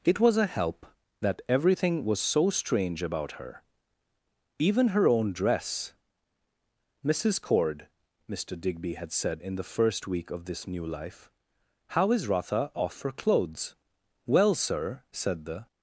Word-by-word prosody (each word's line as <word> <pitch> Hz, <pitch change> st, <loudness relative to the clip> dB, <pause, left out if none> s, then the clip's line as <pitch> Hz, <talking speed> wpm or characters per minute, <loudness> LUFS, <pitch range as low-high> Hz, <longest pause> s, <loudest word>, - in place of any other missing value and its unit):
It 180 Hz, +4 st, +4 dB
was 235 Hz, -1 st, +7 dB
a 220 Hz, -1 st, +4 dB
help, 85 Hz, -, -4 dB, 0.3 s
that -, -, -1 dB
everything 170 Hz, -, +3 dB
was 105 Hz, -2 st, +1 dB
so 155 Hz, -, +4 dB
strange 95 Hz, -, 0 dB
about 80 Hz, -4 st, -4 dB
her. -, -, -13 dB, 1.0 s
Even 210 Hz, -, +3 dB
her 210 Hz, -, +6 dB
own 110 Hz, -4 st, +3 dB
dress. 90 Hz, -, -1 dB, 1.1 s
"Missus 155 Hz, +8 st, +2 dB
Cord," 75 Hz, -1 st, 0 dB, 0.4 s
Mister -, -, -6 dB
Digby 85 Hz, -1 st, -4 dB
had 85 Hz, -1 st, -10 dB
said -, -, -1 dB
in 95 Hz, +1 st, -6 dB
the 95 Hz, -, -6 dB
first 115 Hz, -3 st, +1 dB
week 90 Hz, -2 st, -4 dB
of 85 Hz, -1 st, -7 dB
this 90 Hz, +1 st, -7 dB
new 85 Hz, -2 st, -6 dB
life, 80 Hz, +2 st, -9 dB, 0.7 s
"how 205 Hz, +5 st, +5 dB
is 230 Hz, -8 st, 0 dB
Rotha 90 Hz, -, 0 dB
off -, -, -2 dB
for 135 Hz, -, -5 dB
clothes?" 90 Hz, -, 0 dB, 0.5 s
"Well, -, -, +6 dB
sir," -, -, -2 dB
said 85 Hz, -6 st, -3 dB
the 90 Hz, +9 st, -9 dB
95 Hz, 150 wpm, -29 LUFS, -, 1.1 s, was